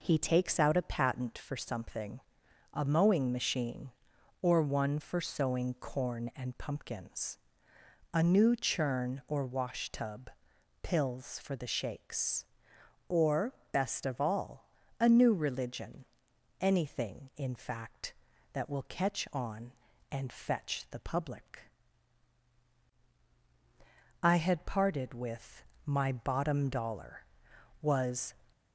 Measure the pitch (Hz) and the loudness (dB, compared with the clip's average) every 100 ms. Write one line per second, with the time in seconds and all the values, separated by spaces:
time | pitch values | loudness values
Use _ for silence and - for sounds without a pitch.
0 | - 160 - 170 - - 151 165 - - | 4 2 6 4 4 2 4 4 0 0
1 | 131 - 123 - - 135 - 120 113 113 | 0 2 -4 -6 -8 -8 -4 -6 -4 -6
2 | 104 127 _ _ _ _ _ 156 139 156 | -8 -10 _ _ _ _ _ -4 2 4
3 | 208 175 127 123 - 127 240 - 131 _ | 6 4 2 0 -2 -2 -4 -6 -14 _
4 | _ _ _ _ 175 170 147 139 139 147 | _ _ _ _ 2 4 4 2 2 0
5 | - 175 - - 135 127 127 123 - - | -2 -4 -4 -2 0 0 -2 -4 -6 -2
6 | 127 117 117 - 127 - - 143 - 104 | -2 -2 -6 -6 -8 -6 -6 -6 -6 -10
7 | - - - - _ _ _ - - _ | -10 -10 -10 -12 _ _ _ -20 -20 _
8 | - 165 170 190 226 240 - - 147 131 | -4 2 6 6 6 4 0 0 0 0
9 | 123 135 - 147 131 131 123 - - - | -2 -6 -4 -4 -2 -4 -4 -6 -10 -6
10 | 110 107 127 - _ _ _ _ - 170 | -8 -8 -16 -20 _ _ _ _ -2 0
11 | 135 127 - - - 131 123 - 123 - | 0 -4 -10 -14 -8 -8 -4 -4 -4 -8
12 | _ - - - - _ _ - - _ | _ -8 -6 -6 -10 _ _ -20 -20 _
13 | _ 175 156 151 233 - _ 139 131 - | _ 2 4 4 0 -6 _ -2 -2 -2
14 | 135 123 147 190 101 123 _ _ _ _ | -6 0 0 0 -4 -12 _ _ _ _
15 | 233 233 247 190 147 127 123 - 107 139 | 6 8 8 4 0 -2 -4 -6 -12 -14
16 | - _ _ _ _ _ 190 190 156 - | -20 _ _ _ _ _ 2 2 2 -2
17 | 110 - 135 - 131 123 - 117 113 _ | -4 -6 -16 -6 -4 -4 -6 -8 -8 _
18 | - - _ _ _ 135 127 143 - - | -14 -14 _ _ _ -6 -4 -4 -6 -2
19 | 196 - - 139 120 107 120 _ _ _ | -2 -2 -6 -4 -4 -6 -12 _ _ _
20 | _ 135 131 - - 127 - - - 123 | _ -6 -6 -8 -4 -4 -4 -10 -10 -12
21 | - 165 160 117 - - - _ _ _ | -4 -4 -4 -12 -14 -20 -20 _ _ _
22 | _ _ _ _ _ _ _ _ _ _ | _ _ _ _ _ _ _ _ _ _
23 | _ _ _ _ _ _ _ _ - _ | _ _ _ _ _ _ _ _ -20 _
24 | _ _ 170 175 165 175 - 202 196 147 | _ _ 4 4 4 0 0 2 2 0
25 | 127 117 120 113 - - - - - 143 | -6 -6 -6 -6 -12 -20 -20 -10 -2 2
26 | 135 127 - 131 147 143 139 127 113 101 | 2 0 0 0 2 2 0 -2 -4 -6
27 | 62 - - - - - - - 147 135 | -10 -16 -20 -20 -20 -20 -20 -4 2 2
28 | 127 123 - - _ _ _ | 2 -2 -8 -14 _ _ _